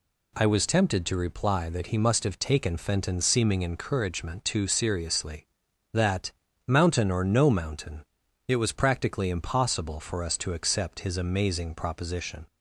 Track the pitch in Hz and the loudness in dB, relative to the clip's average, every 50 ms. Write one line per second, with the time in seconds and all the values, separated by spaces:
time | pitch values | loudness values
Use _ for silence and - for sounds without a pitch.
0 | _ _ _ _ _ _ _ - 110 107 107 101 - - - 180 196 170 - 95 | _ _ _ _ _ _ _ 2 4 4 4 4 2 2 4 2 4 4 2 -2
1 | 85 - 95 90 87 85 - - - 104 98 90 85 82 82 90 87 - - 110 | 0 -2 -2 -2 -2 -4 -4 -2 0 0 0 0 -2 -4 -6 -6 -4 -2 0 2
2 | 107 117 110 - - 104 92 _ - - 135 139 - 87 85 80 - - 101 98 | 4 4 2 2 0 -2 -4 _ 0 2 2 2 2 0 -2 -2 -2 0 -2 0
3 | - - 90 90 85 - - 123 117 107 98 92 90 85 85 - - - 147 131 | 0 0 -2 0 2 2 4 4 4 4 2 2 0 -2 -4 -6 -4 -4 -2 -2
4 | 110 92 - - - 82 85 95 _ - - 107 98 92 - - 120 110 101 87 | -2 -2 -4 -6 -8 -8 -10 -6 _ -2 0 0 0 0 0 0 0 0 0 -2
5 | 82 82 - - - 80 78 80 _ _ _ _ _ _ _ _ _ _ - 110 | -2 -4 -4 -4 -4 -6 -12 -14 _ _ _ _ _ _ _ _ _ _ 0 2
6 | 113 101 95 92 - - _ _ _ _ _ _ _ - 127 143 175 175 139 - | 2 2 2 -2 -6 -10 _ _ _ _ _ _ _ 2 4 6 6 6 4 4
7 | 107 95 90 90 92 95 101 123 147 151 110 90 82 78 76 - - 76 73 76 | 2 2 2 2 2 4 4 6 6 4 4 2 -2 -4 -10 -10 -10 -12 -12 -14
8 | - _ _ _ _ _ _ _ _ - 127 120 113 104 - - - 135 127 - | -16 _ _ _ _ _ _ _ _ -2 0 0 0 -2 0 2 2 2 2 2
9 | - 107 - - 98 92 90 85 - - - 127 131 123 - - 85 78 76 73 | -2 -2 -2 -2 -2 0 -2 -2 -4 0 0 0 2 2 0 -4 -4 -6 -8 -8
10 | - - - 87 85 82 - - - 95 85 82 - - - 107 95 82 _ - | -8 -6 -4 -4 -2 -2 -4 -4 -2 -4 -4 -2 -2 -2 -2 -2 -2 -4 _ -6
11 | - 98 87 92 90 87 90 98 104 98 87 80 85 82 82 - - 82 82 - | -4 -4 -2 -2 -2 0 0 2 2 0 0 -2 -4 -6 -6 -6 -6 -6 -6 -6
12 | 87 82 90 87 - - - 80 80 _ _ _ | -6 -4 -4 -6 -6 -8 -12 -12 -16 _ _ _